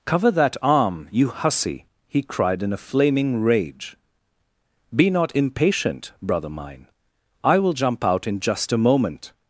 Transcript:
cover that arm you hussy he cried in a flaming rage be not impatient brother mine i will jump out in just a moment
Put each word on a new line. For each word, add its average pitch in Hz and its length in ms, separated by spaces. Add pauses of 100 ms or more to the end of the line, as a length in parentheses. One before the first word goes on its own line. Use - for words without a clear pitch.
cover 185 260
that 151 300
arm 107 500
you 123 180
hussy 104 600 (200)
he 143 160
cried 92 400
in 101 100
a 98 40
flaming 135 680
rage 104 560 (960)
be 170 140
not 180 260
impatient 139 880
brother 87 280
mine 71 380 (540)
i 156 160
will 190 140
jump 127 320
out 92 220
in 101 140
just - 320
a 117 60
moment 113 540 (180)